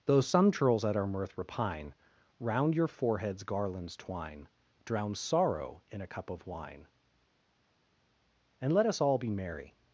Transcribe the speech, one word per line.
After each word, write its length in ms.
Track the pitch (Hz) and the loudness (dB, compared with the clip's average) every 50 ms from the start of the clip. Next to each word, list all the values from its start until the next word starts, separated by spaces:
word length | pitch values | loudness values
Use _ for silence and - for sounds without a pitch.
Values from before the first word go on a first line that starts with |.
| _ | _
Though 160 | - 139 139 | 6 6 6
some 300 | 131 - - 180 196 208 | 6 6 6 6 6 6
churls 320 | 196 - 139 131 117 107 113 | 6 4 4 4 4 4 2
at 120 | 107 104 | 0 2
our 120 | 104 98 | 0 0
mirth 300 | 98 98 95 95 92 - | 0 -2 -4 -4 -6 -6
repine, 560 | - 90 - - - 113 98 85 78 76 71 67 _ _ _ _ _ _ _ _ _ | -10 -10 -6 -2 -2 -2 -2 -2 -6 -8 -12 -14 _ _ _ _ _ _ _ _ _
Round 360 | 120 117 107 123 143 160 160 | -4 -2 0 2 2 2 2
your 120 | 160 165 | 0 0
foreheads 560 | 151 - - 131 117 110 95 95 104 95 98 101 | -2 -2 -2 0 0 0 0 -2 -4 -6 -6 -6
garlands 520 | - 101 98 101 98 92 92 87 82 - | -4 -2 -2 -2 -2 -4 -6 -8 -10 -12
twine, 540 | - - - 92 87 80 78 76 73 71 - _ _ _ _ _ _ _ | -12 -10 -8 -8 -8 -8 -8 -10 -14 -18 -20 _ _ _ _ _ _ _
Drown 300 | - 117 107 104 104 101 | -4 -2 -2 -2 -4 -4
sorrow 680 | - - - 160 165 185 156 92 78 69 64 - 82 _ _ | -6 -4 0 2 2 4 2 2 -2 -4 -8 -10 -16 _ _
in 100 | - 98 | -12 -12
a 60 | 98 | -10
cup 240 | - - 104 90 - | -10 -10 -12 -8 -8
of 160 | 90 87 - | -10 -10 -8
wine. 400 | 92 87 82 76 71 71 71 78 _ _ _ _ _ _ _ _ _ _ _ _ _ _ _ _ _ _ _ _ _ _ _ _ _ _ _ _ _ _ _ _ _ _ _ | -10 -10 -8 -10 -12 -14 -18 -20 _ _ _ _ _ _ _ _ _ _ _ _ _ _ _ _ _ _ _ _ _ _ _ _ _ _ _ _ _ _ _ _ _ _ _
And 100 | 131 139 | 0 2
let 140 | 165 196 220 | 4 4 4
us 160 | 226 185 - | 2 2 2
all 160 | 147 143 135 | 2 2 2
be 120 | 120 120 113 | 2 0 -2
merry. 460 | 104 98 95 90 80 73 67 - _ _ _ _ | -2 -2 -4 -6 -8 -10 -12 -16 _ _ _ _